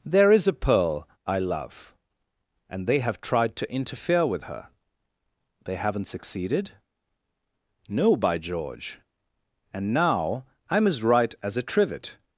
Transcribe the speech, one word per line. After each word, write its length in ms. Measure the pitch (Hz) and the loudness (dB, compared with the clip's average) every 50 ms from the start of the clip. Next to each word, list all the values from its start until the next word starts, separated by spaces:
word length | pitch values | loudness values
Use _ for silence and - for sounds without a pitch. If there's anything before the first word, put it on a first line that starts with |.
| _ | _
There 260 | 147 160 196 202 202 | 2 4 6 8 8
is 160 | 214 214 - | 6 6 6
a 60 | 196 160 | 2 0
pearl 540 | - - - 120 98 87 82 76 73 - _ _ _ _ | 0 2 4 4 4 4 2 0 -4 -6 _ _ _ _
I 100 | - 95 95 | -2 -2 -2
love, 540 | 92 90 87 76 67 57 - - - - _ _ _ _ _ _ _ _ _ _ _ _ _ _ _ _ | 0 -2 -2 -4 -6 -10 -14 -20 -20 -20 _ _ _ _ _ _ _ _ _ _ _ _ _ _ _ _
and 180 | - 95 92 | -8 -4 -2
they 120 | 101 131 143 | 0 0 0
have 220 | 120 117 101 - | 0 -2 -4 -6
tried 340 | - - 127 117 117 117 - | -4 0 2 2 2 0 -2
to 140 | - - - | -6 -6 -4
interfere 540 | 113 135 127 - - - - - 175 175 165 | -4 -6 -6 -6 -8 -8 -2 0 2 2 2
with 200 | 131 95 78 - | 0 0 -4 -6
her." 260 | - 67 53 - - _ _ _ _ _ _ _ _ _ _ _ _ _ _ _ _ _ _ _ | -10 -14 -14 -14 -18 _ _ _ _ _ _ _ _ _ _ _ _ _ _ _ _ _ _ _
"They 100 | - 95 | -8 -6
haven't 320 | 87 98 104 101 104 95 | -2 -2 -2 -2 -2 -6
succeeded?" 680 | - - 98 - - - 95 90 92 127 185 202 - - _ _ _ _ _ _ _ _ _ _ _ _ _ _ _ _ _ _ _ _ _ _ - | -6 -6 -6 -6 -4 -4 -4 -2 -2 -2 -4 -4 -6 -16 _ _ _ _ _ _ _ _ _ _ _ _ _ _ _ _ _ _ _ _ _ _ -6
"No, 260 | 101 120 180 226 214 | -4 0 2 2 4
by 220 | 120 98 92 85 | 4 2 0 0
George! 640 | 85 78 85 90 85 78 69 60 58 - - - - _ _ _ _ _ _ _ _ _ _ _ _ _ _ - | -2 -4 -6 -6 -6 -6 -8 -10 -12 -14 -16 -16 -18 _ _ _ _ _ _ _ _ _ _ _ _ _ _ -8
And 200 | 98 98 101 117 | -6 -4 -2 0
now 520 | 151 175 170 131 90 80 80 104 127 131 _ _ _ _ _ | 2 2 2 2 0 0 -2 -4 -6 -8 _ _ _ _ _
I'm 180 | - 208 214 | 0 2 2
as 160 | 202 160 113 110 | 2 0 2 2
right 300 | 113 120 120 117 113 - _ | 4 4 4 4 0 -4 _
as 160 | - 101 101 | -8 -4 -4
a 60 | 123 - | -4 -6
trivet. 540 | - - 208 202 139 80 - - - - _ _ _ _ | 0 0 0 0 0 -2 -10 -12 -14 -16 _ _ _ _